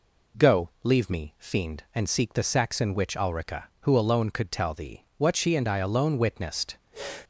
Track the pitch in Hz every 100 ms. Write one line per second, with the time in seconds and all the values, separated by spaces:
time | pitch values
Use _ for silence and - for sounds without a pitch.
0 | _ _ _ 113 147 95 82 _ 120 131
1 | 110 87 76 _ - 104 82 78 - 120
2 | 101 - 123 - - 131 117 - 107 98
3 | 92 - 95 82 - - - _ - 131
4 | 107 117 110 - 110 - 85 78 71 55
5 | _ _ 151 - 170 160 113 98 95 117
6 | 156 139 113 - 82 - - - _ -
7 | - -